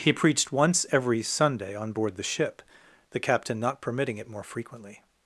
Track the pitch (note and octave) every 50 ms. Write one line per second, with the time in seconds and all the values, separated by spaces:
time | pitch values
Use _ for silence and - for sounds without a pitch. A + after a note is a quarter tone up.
0 | - D#3 C#3+ - - D#3+ C#3+ - - - C#3 C3+ D3 E3+ F3 - - - - C3+
1 | B2+ B2 A#2 A2+ A2 - - - D3+ D3 C3+ G#2 G2 F#2+ G2+ G#2 G#2+ A2 G#2 A2
2 | A2 G#2 G2 G#2 G2 - - - D#3 A2 - - - _ - - - - - _
3 | _ _ - B2 - - B2+ A2+ - - A#2 G#2+ A#2 B2 C3+ _ - C3+ A#2+ C3
4 | C#3 B2+ A2+ G#2 - A#2 G#2+ G#2 - - - A#2+ A#2 - A#2+ A#2 G#2 G2+ G#2 -
5 | _ _ _ _ _